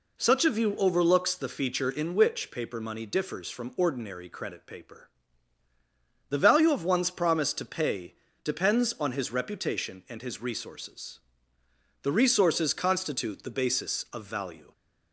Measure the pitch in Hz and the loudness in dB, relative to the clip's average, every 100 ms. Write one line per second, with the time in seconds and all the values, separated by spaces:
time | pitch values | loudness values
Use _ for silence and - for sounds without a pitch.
0 | _ _ 220 262 320 220 220 196 190 170 | _ _ 2 4 4 2 0 2 2 4
1 | 170 180 180 - 135 - 135 - 131 135 | 6 4 4 -4 -6 -2 -4 0 -2 -2
2 | 160 180 208 - - 127 117 117 110 110 | -2 4 4 4 -8 -6 -6 -6 -6 -6
3 | 110 190 190 98 87 - 123 - 180 127 | -2 -4 -4 -8 -10 -8 -8 0 0 0
4 | 107 90 90 - 104 87 - 92 - - | -8 -8 -12 -8 -8 -10 -14 -14 -14 -20
5 | - _ _ _ _ _ _ _ _ _ | -20 _ _ _ _ _ _ _ _ _
6 | _ _ _ 139 190 294 320 262 165 180 | _ _ _ 4 6 8 6 4 2 2
7 | 175 - 170 160 139 - 120 - 151 101 | 0 0 2 2 0 -4 -8 -2 -2 -2
8 | 87 _ _ _ - 143 190 233 233 - | -8 _ _ _ -6 0 2 2 0 -2
9 | 143 135 - 123 123 202 160 107 - 95 | -2 -2 -2 -4 -4 -4 -4 -4 -6 -10
10 | - 117 127 - 123 107 - 76 - - | -14 -10 -8 -6 -6 -6 -8 -12 -14 -14
11 | - - _ _ _ _ _ _ _ _ | -16 -16 _ _ _ _ _ _ _ _
12 | 139 170 262 - 180 147 151 - 185 185 | 0 4 4 6 4 4 -2 0 0 0
13 | - 131 113 98 131 120 127 - - - | -2 -4 -4 -6 -8 -2 0 0 -2 -6
14 | - 120 101 107 92 82 73 _ _ _ | -6 -12 -8 -6 -6 -10 -20 _ _ _
15 | _ | _